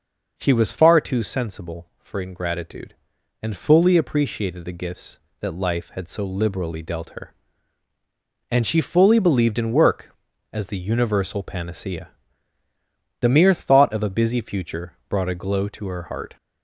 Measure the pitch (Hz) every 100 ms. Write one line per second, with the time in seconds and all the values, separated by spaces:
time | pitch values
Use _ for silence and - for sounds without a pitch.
0 | _ _ _ _ - 120 110 - 160 170
1 | - 123 107 135 117 - 87 85 - _
2 | _ 101 92 90 87 85 82 - - _
3 | _ _ _ _ 113 101 - 156 175 175
4 | - 147 143 - 98 87 87 87 87 -
5 | - - _ _ 101 87 92 85 - -
6 | 85 - 98 95 107 95 82 82 80 82
7 | 82 - - _ _ _ _ _ _ _
8 | _ _ _ _ _ 120 117 165 - 175
9 | 196 226 180 127 117 110 113 127 143 -
10 | - _ _ _ _ 117 98 98 90 117
11 | 117 104 92 104 - 92 85 85 98 87
12 | 85 _ _ _ _ _ _ _ _ _
13 | _ _ 120 139 190 180 - 135 139 107
14 | 101 98 117 120 - 98 87 82 85 _
15 | _ 101 92 90 95 98 98 - 98 90
16 | 82 67 69 - _ _